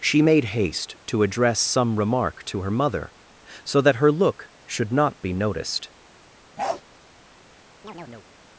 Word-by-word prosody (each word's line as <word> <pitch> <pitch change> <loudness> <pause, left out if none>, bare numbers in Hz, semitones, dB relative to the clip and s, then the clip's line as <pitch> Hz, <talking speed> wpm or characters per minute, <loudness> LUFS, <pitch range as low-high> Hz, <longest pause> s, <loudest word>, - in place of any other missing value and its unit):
She 150 +1 +5
made 150 -8 +4
haste 100 -8 -2
to 110 - 0
address 115 +2 +2
some 115 -4 +2
remark 110 +4 -1
to 100 - -5
her 95 - -5
mother, 140 +7 -2 0.5
so 140 - +3
that 135 -3 +4
her 150 0 +7
look 160 +7 0
should 120 0 -4
not 145 0 +1
be 95 -1 -5
noticed. 105 +1 -3
120 Hz, 125 wpm, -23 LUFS, 105-145 Hz, 0.5 s, her